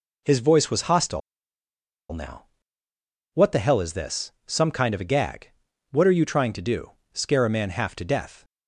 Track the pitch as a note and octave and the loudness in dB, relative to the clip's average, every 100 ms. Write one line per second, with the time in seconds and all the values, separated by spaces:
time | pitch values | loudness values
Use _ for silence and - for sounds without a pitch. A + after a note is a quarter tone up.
0 | _ _ - C3+ B2+ D#3+ C#3 G#2+ - F3 | _ _ 0 2 4 4 4 -4 0 0
1 | - D#2 _ _ _ _ _ _ _ _ | 0 -6 _ _ _ _ _ _ _ _
2 | - E2 C#2 - _ _ _ _ _ _ | -12 -10 -10 -14 _ _ _ _ _ _
3 | _ _ _ - G3+ C3+ G#2 A#2+ E2+ F2 | _ _ _ 0 2 2 2 2 0 -6
4 | C#2+ - - _ - - D#3+ - B2 G2 | -8 -8 -10 _ -10 -2 -2 0 -2 -2
5 | F2+ C#3 E2+ G#1+ - _ _ _ _ C3+ | -2 -2 -2 -8 -20 _ _ _ _ 2
6 | F#3+ F3 D3+ D3+ B2 G2+ F#2+ G#2 - _ | 4 4 2 0 -2 -2 -4 -4 -6 _
7 | _ - - C#3 A#2 A2 G2+ F#2 G#2 - | _ -10 0 2 2 0 -2 -4 -4 -6
8 | F2 F#2 - - _ _ | -4 -4 -4 -20 _ _